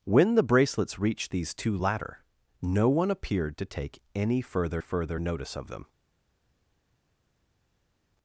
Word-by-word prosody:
When 135 - +6
the 225 - +7
bracelets 125 - +3
reached 105 +3 -1
these 85 -4 -3
two 110 -4 -2
latter, 95 +4 -2 0.4
no 100 +6 +3
one 170 +9 +3
appeared 90 - -3
to - - -5
take 70 0 -9
any 115 +5 +1
further 85 -8 -3
further 80 -1 -3
notice 85 0 -5
of - - -9
them. - - -12
100 Hz, 130 wpm, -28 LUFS, 85-125 Hz, 0.4 s, the